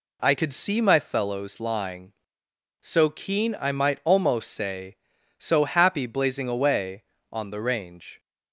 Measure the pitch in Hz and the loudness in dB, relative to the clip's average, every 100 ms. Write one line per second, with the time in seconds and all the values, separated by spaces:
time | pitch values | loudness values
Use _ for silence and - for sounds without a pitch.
0 | _ _ 127 147 156 - - 214 220 160 | _ _ 0 2 0 -2 0 2 4 4
1 | - 113 101 98 101 - 113 110 95 90 | 4 -2 -2 -4 -6 -6 -4 -2 -4 -8
2 | 92 _ _ _ _ _ _ _ - 165 | -14 _ _ _ _ _ _ _ -2 2
3 | 156 - - 196 226 214 135 139 143 143 | 2 0 -4 -2 -2 -2 -4 0 0 0
4 | 156 196 170 120 - - 101 95 95 _ | 2 4 4 0 -2 -4 -4 -6 -10 _
5 | _ _ _ _ - 156 143 175 180 156 | _ _ _ _ 0 2 2 4 4 2
6 | 123 131 135 131 127 120 143 120 95 98 | -4 -2 -2 -2 -4 0 2 2 -2 -8
7 | _ _ _ 113 104 104 117 120 90 87 | _ _ _ -8 -6 -4 -4 -4 -6 -16
8 | - - _ _ _ | -20 -20 _ _ _